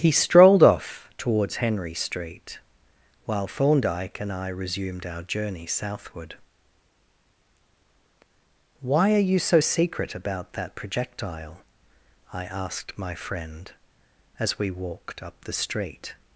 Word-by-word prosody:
He 165 - +5
strolled 180 +4 +9
off - - +4
towards 105 -4 -1
Henry 105 -8 -2
Street, 85 0 -6 0.7
while 100 -2 -3
Thorndyke 100 - 0
and 100 -1 -6
I 95 0 -6
resumed 95 0 -6
our 85 -1 -8
journey 95 -1 -5
southward. 95 -4 -6 2.4
"Why 155 +11 +3
are 210 - +4
you 190 -2 +3
so 170 -1 +4
secret 165 +3 0
about 95 0 -7
that - - -8
projectile?" 90 -7 -7 0.7
I 90 0 -7
asked 95 0 -8
my - - -6
friend 80 +2 -10 0.7
as - - -1
we 100 -2 -2
walked 90 -2 -10
up - - -15
the - - -8
street. - - -5
95 Hz, 115 wpm, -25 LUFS, 90-125 Hz, 2.4 s, strolled